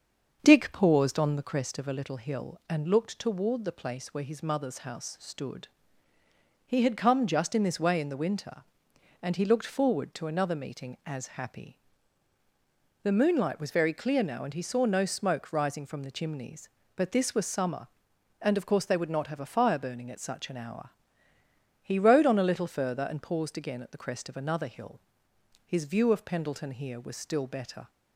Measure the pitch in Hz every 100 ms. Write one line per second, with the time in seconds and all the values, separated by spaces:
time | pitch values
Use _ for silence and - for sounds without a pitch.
0 | _ _ _ _ - 302 - - 180 147
1 | 135 - 147 143 - 147 127 - 135 139
2 | 135 131 120 131 131 - - 160 151 208
3 | 226 - 233 185 208 247 202 - 131 127
4 | - 143 139 151 160 151 135 - 135 120
5 | - - - - 135 - - _ _ _
6 | _ _ _ _ _ _ _ 254 247 220
7 | 220 262 220 151 170 226 196 - 165 175
8 | 143 135 165 202 - 120 - _ _ _
9 | _ _ 180 170 196 226 - - 269 170
10 | 131 - 160 160 190 160 127 123 127 123
11 | - 135 127 - 127 - 113 - _ _
12 | _ _ _ _ _ _ _ _ _ _
13 | 202 196 311 330 160 - 151 175 160 156
14 | 247 277 180 120 135 147 170 247 247 190
15 | 190 - 196 156 - 156 147 147 139 147
16 | 139 - 160 147 117 156 - _ _ -
17 | 180 254 254 226 - - 180 143 120 _
18 | _ _ _ _ 208 202 - 202 - 180
19 | 165 156 143 180 139 - 247 151 131 123
20 | 123 113 - 127 - 127 117 - - _
21 | _ _ _ _ _ _ _ _ - 196
22 | 208 269 294 208 185 180 175 - 131 127
23 | 139 151 - 165 156 - 147 123 123 -
24 | - 123 - 135 139 160 135 - 110 -
25 | _ _ _ _ _ _ _ 175 147 190
26 | 240 214 - 175 151 139 143 123 139 120
27 | 123 - - 156 127 135 123 - 117 _
28 | _